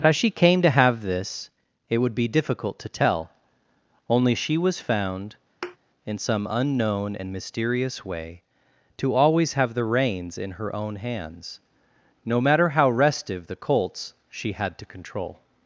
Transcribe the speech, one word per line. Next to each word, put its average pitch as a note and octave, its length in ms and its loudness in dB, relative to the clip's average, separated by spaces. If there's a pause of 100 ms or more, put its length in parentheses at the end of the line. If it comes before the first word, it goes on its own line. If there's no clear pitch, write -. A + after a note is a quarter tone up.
How D#3+ 80 6
she G3+ 220 2
came F3 320 6
to E3 80 6
have B2 300 4
this F#2+ 500 -4 (360)
it A#2 120 0
would A#2+ 160 0
be A#2+ 120 2
difficult A#2+ 520 -2
to - 100 -10
tell, F2 440 0 (760)
only B2 240 4
she D3+ 240 -2
was F3 220 0
found, G2+ 560 -4 (680)
in G#2+ 140 -4
some G#2 300 -2
unknown A2 680 0
and F#2+ 160 -8
mysterious A#2+ 720 -4
way, F2 380 -8 (560)
to C3 160 0
always D#3 400 4
have B2+ 200 2
the A#2+ 100 0
reins A2 540 -2
in G2 140 -6
her G#2 220 -8
own G#2+ 220 -6
hands, F#2 600 -10 (680)
no A#2+ 160 2
matter D3+ 300 4
how C#3+ 180 4
restive A#2 600 0
the - 80 -6
colts - 580 -2 (160)
she - 220 -6
had F#2+ 260 -4
to - 80 -16
control. F2 540 -10 (240)